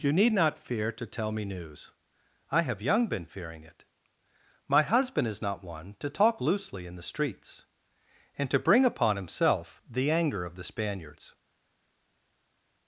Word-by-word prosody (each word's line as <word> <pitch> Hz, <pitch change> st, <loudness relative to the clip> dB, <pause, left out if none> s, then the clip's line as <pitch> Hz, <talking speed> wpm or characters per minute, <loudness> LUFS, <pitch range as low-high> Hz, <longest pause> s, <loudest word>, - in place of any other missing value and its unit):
You 140 Hz, -, +3 dB
need 205 Hz, +9 st, +5 dB
not 165 Hz, -7 st, +3 dB
fear 110 Hz, -2 st, -3 dB
to 120 Hz, +1 st, -7 dB
tell 110 Hz, -2 st, -4 dB
me 110 Hz, -1 st, -3 dB
news; 85 Hz, -6 st, -9 dB, 0.6 s
I 165 Hz, -, +4 dB
have 120 Hz, -10 st, -4 dB
young 220 Hz, -, +3 dB
been 85 Hz, -, -4 dB
fearing 80 Hz, -4 st, -10 dB
it. 80 Hz, -, -22 dB, 0.8 s
My -, -, +6 dB
husband 230 Hz, -, +2 dB
is 110 Hz, 0 st, -5 dB
not 100 Hz, -2 st, -3 dB
one 90 Hz, +3 st, -11 dB
to 145 Hz, -, -3 dB
talk 225 Hz, +8 st, +3 dB
loosely 180 Hz, -, -2 dB
in 90 Hz, -, -10 dB
the 90 Hz, -, -11 dB
streets 145 Hz, -, -5 dB, 0.7 s
and 140 Hz, -2 st, -2 dB
to 135 Hz, -, +4 dB
bring 245 Hz, -, +6 dB
upon 115 Hz, -, +3 dB
himself 95 Hz, -4 st, 0 dB
the 130 Hz, +5 st, +1 dB
anger 155 Hz, -, +1 dB
of 85 Hz, -, -9 dB
the 90 Hz, 0 st, -11 dB
Spaniards. 95 Hz, -8 st, -6 dB
110 Hz, 165 wpm, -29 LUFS, 95-155 Hz, 0.8 s, My